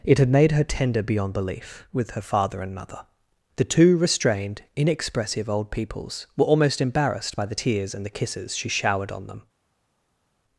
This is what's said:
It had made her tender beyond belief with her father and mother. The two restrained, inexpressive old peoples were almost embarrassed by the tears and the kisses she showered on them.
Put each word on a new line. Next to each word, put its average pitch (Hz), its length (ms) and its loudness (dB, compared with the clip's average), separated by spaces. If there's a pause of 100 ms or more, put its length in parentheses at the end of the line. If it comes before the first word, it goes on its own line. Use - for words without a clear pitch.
It 139 140 6
had 131 120 4
made 147 220 6
her 151 120 2
tender 123 400 0
beyond 101 300 -2
belief - 600 -8
with 123 180 -2
her 107 100 -8
father 98 400 -2
and 95 120 -8
mother. - 320 -14 (520)
The 127 80 4
two 175 320 6
restrained, 107 640 -2 (120)
inexpressive 127 760 -2
old 104 200 -2
peoples - 560 -8 (100)
were 135 100 4
almost 151 340 4
embarrassed 135 560 -2
by 104 120 -4
the 110 100 -8
tears 101 420 -2
and 98 100 -8
the 101 40 -6
kisses - 460 -6
she - 120 -6
showered 98 440 -2
on 98 160 -12
them. 104 160 -14 (1160)